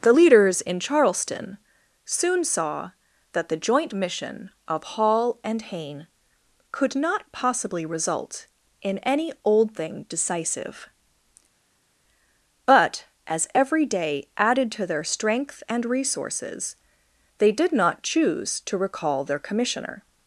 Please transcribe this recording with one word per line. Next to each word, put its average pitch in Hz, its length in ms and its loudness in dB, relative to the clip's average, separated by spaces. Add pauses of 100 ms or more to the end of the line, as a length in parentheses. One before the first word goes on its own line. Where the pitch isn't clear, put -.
The 233 120 6
leaders 233 500 8
in 180 180 -4
Charleston 202 760 -2 (480)
soon 359 400 -2
saw 151 460 -4 (420)
that 165 160 -2
the 160 80 -2
joint 247 360 0
mission 190 580 -6 (160)
of 156 160 -4
Hall 220 600 0
and 220 180 -4
Hayne 156 460 -10 (640)
could 269 240 -2
not 330 360 -2
possibly 202 540 -2
result 160 640 -6 (340)
in 196 180 -4
any 294 340 -2 (100)
old 214 320 4
thing - 320 -8
decisive; - 840 -6 (1800)
but 240 400 4 (200)
as 160 280 -4
every 277 320 2
day 156 500 -2
added 240 360 2
to 208 120 -4
their 160 180 -4
strength 214 680 -4
and 233 160 -2
resources, - 920 -6 (640)
they 208 120 6
did 320 220 2
not 185 300 2
choose - 580 0
to - 160 -6
recall 156 480 -2
their 143 140 -4
commissioner. - 680 -6 (220)